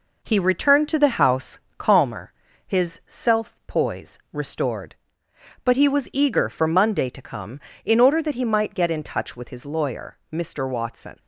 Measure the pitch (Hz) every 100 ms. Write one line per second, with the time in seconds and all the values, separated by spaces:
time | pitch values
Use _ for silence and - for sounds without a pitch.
0 | _ _ - 208 180 180 - 285 302 302
1 | 277 220 139 131 - - _ _ - 196
2 | 131 104 92 _ _ _ _ 185 175 -
3 | _ - - 226 220 _ - 170 127 92
4 | - - _ 147 147 - 135 110 87 -
5 | _ _ _ _ - - - 247 285 277
6 | 247 262 285 180 110 - 160 170 220 170
7 | 131 - - 113 98 139 - - - 226
8 | 254 311 311 240 240 214 208 - 170 156
9 | 151 - - - 123 123 139 160 143 85
10 | - _ _ 160 165 - 135 123 117 -
11 | - -